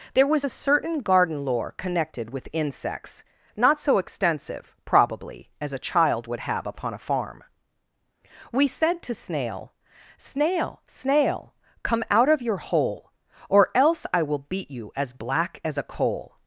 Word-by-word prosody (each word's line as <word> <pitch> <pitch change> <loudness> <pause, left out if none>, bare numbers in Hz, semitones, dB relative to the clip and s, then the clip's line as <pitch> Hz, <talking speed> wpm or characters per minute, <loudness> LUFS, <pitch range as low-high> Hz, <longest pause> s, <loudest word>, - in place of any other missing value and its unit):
There 270 +1 +6
was 295 -1 +2
a 280 - +1
certain 290 +4 +2
garden 180 - +3
lore 125 -4 -2
connected 160 -11 -4
with 135 0 -8
insects, 150 -3 -3 0.3
not 255 +7 +4
so 280 -7 +3
extensive, 175 -5 -2
probably, - - +1
as 145 -1 -4
a 135 - -4
child 150 -7 +1
would 120 0 -5
have - - -4
upon - - -6
a - - -10
farm. - - -4 1.1
We 280 +4 +4
said 335 +5 +2
to 240 - 0
snail: - - -2 0.4
"Snail, 310 +6 0
snail, 280 +2 0 0.3
come 230 -1 0
out 235 +6 +5
of 310 -4 +4
your 225 -5 -1
hole, - - -2 0.4
Or 200 -1 +6
else 310 +6 +4
I 175 - +3
will 145 -1 -3
beat 180 +4 -6
you 120 -6 -10
as 140 -2 -2
black 135 +8 -3
as 155 -3 -2
a - - 0
coal." - - -4
185 Hz, 155 wpm, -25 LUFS, -, 1.1 s, There